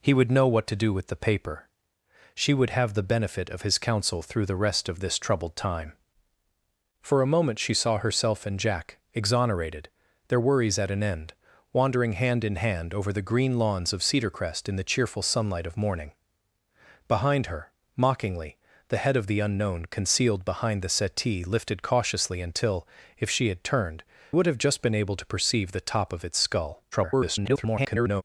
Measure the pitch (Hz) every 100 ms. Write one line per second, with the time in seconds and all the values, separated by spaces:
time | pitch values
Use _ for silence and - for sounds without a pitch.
0 | - 135 120 131 131 113 - 101 110 95
1 | - - - 104 - 78 - _ _ _
2 | _ _ - - - 139 123 127 120 104
3 | 98 117 104 - 90 - 104 - - 110
4 | - 87 - 113 98 95 104 - - 87
5 | 95 - - 95 82 - 98 85 78 -
6 | _ _ _ _ _ _ _ _ _ _
7 | - 139 131 160 156 107 - 110 117 107
8 | 110 - 113 107 104 95 110 90 - -
9 | _ 120 101 120 120 92 80 76 - _
10 | _ _ _ 123 120 139 113 98 98 98
11 | 104 85 82 _ _ _ _ 127 135 123
12 | 120 92 127 120 107 95 113 87 82 98
13 | 98 101 98 117 131 120 110 95 87 98
14 | - 143 110 - 85 - - 95 92 -
15 | 117 - - 123 107 87 85 92 104 87
16 | 73 _ _ _ _ _ _ _ - -
17 | _ 107 139 143 107 80 - _ _ -
18 | 131 127 101 87 78 - _ _ _ 110
19 | 139 131 101 104 104 98 104 87 82 -
20 | 95 - 123 98 92 90 117 101 92 -
21 | 98 - 120 95 87 110 - 101 - 123
22 | 113 95 - 90 87 - 117 90 - -
23 | - _ 110 - 113 90 - 135 90 80
24 | - - - 160 175 127 143 - 120 107
25 | 101 98 - 98 - 117 92 92 - 110
26 | 95 90 90 - - 98 76 - _ -
27 | 92 135 117 - 101 139 110 110 139 -
28 | 120 101